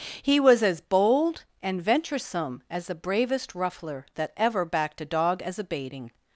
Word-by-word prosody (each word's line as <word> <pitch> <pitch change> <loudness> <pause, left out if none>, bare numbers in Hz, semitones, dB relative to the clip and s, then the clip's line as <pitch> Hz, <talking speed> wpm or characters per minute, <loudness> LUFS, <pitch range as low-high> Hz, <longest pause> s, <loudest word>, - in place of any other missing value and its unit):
He 285 0 +4
was 250 -4 +7
as 180 -6 +2
bold 235 - +3 0.2
and 190 -1 -3
venturesome 200 - -1
as 175 +1 -6
the 180 - -5
bravest 240 +10 -1
ruffler 175 -6 -6
that 155 -1 -4
ever 215 -5 +1
backed 155 -2 -3
a - - -6
dog 165 +4 0
as 180 +3 -7
a - - -3
baiting. 135 - -8
180 Hz, 170 wpm, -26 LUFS, 160-230 Hz, 0.2 s, was